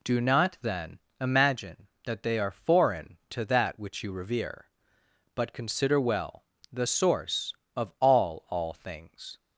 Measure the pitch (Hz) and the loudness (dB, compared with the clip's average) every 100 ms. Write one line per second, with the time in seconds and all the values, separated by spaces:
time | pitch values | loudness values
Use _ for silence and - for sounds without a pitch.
0 | - 123 123 139 185 - 120 90 82 87 | 0 0 4 2 2 -2 -6 -4 -8 -14
1 | _ _ 131 131 139 127 98 85 101 _ | _ _ 0 2 2 0 -10 -16 -20 _
2 | - 113 117 113 101 - - 175 143 87 | -8 -4 -2 0 -2 -4 4 4 4 0
3 | 78 - _ - 107 127 104 - 104 - | -10 -20 _ -8 0 2 0 -4 -10 -8
4 | 104 92 95 117 92 - - _ _ _ | -6 -6 -4 -4 -4 -10 -18 _ _ _
5 | _ _ _ - 117 - 113 - 135 143 | _ _ _ -6 -6 -4 -6 -2 2 2
6 | 120 101 85 - _ _ - 120 123 - | 2 0 -4 -12 _ _ -12 -4 -2 2
7 | 185 110 - - - - _ - 110 _ | 2 2 -2 -6 -6 -14 _ -6 -6 _
8 | 135 127 92 80 _ 90 82 80 92 80 | 6 6 4 -4 _ -4 -4 -8 -12 -12
9 | 82 _ - - _ | -14 _ -18 -18 _